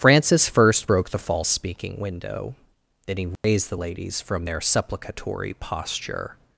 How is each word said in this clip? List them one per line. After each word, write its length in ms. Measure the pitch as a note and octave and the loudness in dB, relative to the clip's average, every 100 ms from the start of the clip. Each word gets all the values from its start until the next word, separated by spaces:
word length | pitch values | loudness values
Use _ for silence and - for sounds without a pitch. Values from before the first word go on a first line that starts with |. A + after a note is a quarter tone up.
"Francis 480 | C3 D3 - E3+ - | 8 6 6 4 4
first 400 | - A2 A2 - | 6 6 4 2
broke 220 | F#2+ F2+ | 2 2
the 100 | F#2+ | -6
false 300 | - E2 E2 | -2 -2 0
speaking 500 | - F#2 F2 F#2 G2 | -2 -4 -8 -10 -6
window, 560 | G2+ F2 G2+ G2+ G#2 C3 _ _ _ _ - | -8 -6 -8 -8 -8 -12 _ _ _ _ -8
then 100 | F#2+ | -4
he 100 | F2+ | -4
raised 420 | F2+ A2 G#2+ - | -2 2 2 0
the 80 | |
ladies 460 | F2 F2 E2 F#2+ - | -6 -6 -8 -8 -8
from 260 | - F#2 | -4 -4
their 160 | E2+ D#2+ | -2 -4
supplicatory 920 | - A2+ - F#2+ - - - G2 G2+ | 0 0 -2 -8 -10 -10 -8 -6 -8
posture. 840 | F#2+ - D#2+ - - - G1+ G1+ - _ | -8 -8 -6 -6 -8 -6 -8 -8 -12 _